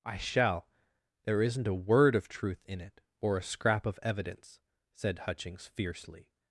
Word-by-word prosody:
"I - - -7
shall. - - +2 0.6
There 105 -1 +2
isn't 120 +2 +1
a 100 - +1
word 115 +9 +7
of 100 -4 +1
truth 95 -3 -6
in 95 -2 -8
it, 95 +3 -17 0.2
or 100 -2 +1
a 90 - -4
scrap 110 +3 +1
of 105 -4 -3
evidence," 100 -6 -6 0.3
said - - -3
Hutchings 90 +1 -7
fiercely. 90 -7 -8
105 Hz, 165 wpm, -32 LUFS, 95-110 Hz, 0.6 s, word